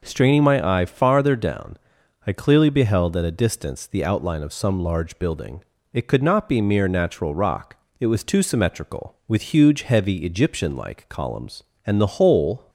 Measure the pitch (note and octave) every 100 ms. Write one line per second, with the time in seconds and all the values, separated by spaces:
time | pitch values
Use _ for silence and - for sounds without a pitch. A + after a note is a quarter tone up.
0 | - - C3 D3 C#3+ C#3 E2+ F#2 F2+ -
1 | C3 C#3 C#3 B2+ F#2+ A#1+ - E2+ _ _
2 | _ _ - F#2+ - D3 D#3 C#3+ A2+ G2
3 | F2 E2+ E2+ E2 A#2 - D2 B1+ - G2
4 | D#2+ G2 F2 D#2+ D2 - G#2 F#2+ F2 E2
5 | E2 - F2 D#2 A1 F#2 _ _ _ B2
6 | - C3+ D3+ G#3 - A#2+ G2+ G2+ G2 F#2
7 | E2+ - D#2+ D2+ G2 C2 - - _ _
8 | A#2 A2+ - G3 F#3+ B2 F2 - D2+ -
9 | - _ - G#2+ - D#3 D3 C#3+ - A#2
10 | G2 F#2 E2+ F2 D#3 - D#2+ C2+ G1+ -
11 | _ - C2 A1 A1+ - _ _ - G2+
12 | G2+ - F#3+ A2+ D2 A2+ _